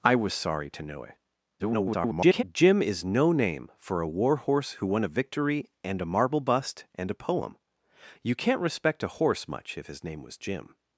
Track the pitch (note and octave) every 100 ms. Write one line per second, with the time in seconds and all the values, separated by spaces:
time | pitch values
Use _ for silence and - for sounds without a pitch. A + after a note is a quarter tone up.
0 | B2 B2+ G2+ - F2 D2+ D2 - D2+ C#2+
1 | A#1+ - _ _ _ _ G#2 A#2 C3+ A2
2 | F2 D#3 E3+ - F#2 - F3+ G3+ G2+ F2+
3 | F2+ A2 D#3+ D#3+ G#2 C#2+ A#1+ _ - F2+
4 | E2 E2+ B2 D3 - C#3+ C3+ - G2 G#2
5 | G2+ D#2 C3 - D3 D3 - _ - F#2+
6 | E2 F#2+ B2+ D3+ C3 B2+ C3+ - - -
7 | G2+ G#2 - F3 A1 - _ _ _ _
8 | - - A#2 B2 - C4 E3+ - D#3 -
9 | - - D#3 G#2 - C#2 - - C#2+ C#2
10 | E2+ D#2 A#1+ - - F#2 G1+ _ _